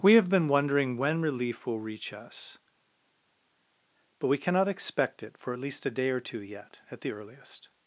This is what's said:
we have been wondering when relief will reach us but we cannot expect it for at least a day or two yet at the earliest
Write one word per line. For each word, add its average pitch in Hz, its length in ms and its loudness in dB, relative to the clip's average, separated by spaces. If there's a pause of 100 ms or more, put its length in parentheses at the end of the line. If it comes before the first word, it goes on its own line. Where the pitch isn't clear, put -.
we 208 120 10
have 214 140 6
been 175 180 4
wondering 139 500 2
when 151 240 0
relief 123 460 -4
will 117 120 -2
reach 107 320 -8
us - 460 -14 (1600)
but 143 80 -2
we 139 100 2
cannot 185 300 0
expect - 560 -2
it - 140 -14
for - 160 -8
at 123 80 -6
least 135 260 -6
a 135 60 0
day 131 180 0
or 127 120 0
two 120 200 -8
yet 101 400 -12 (100)
at 120 120 -12
the 127 100 -2
earliest 107 560 -14 (180)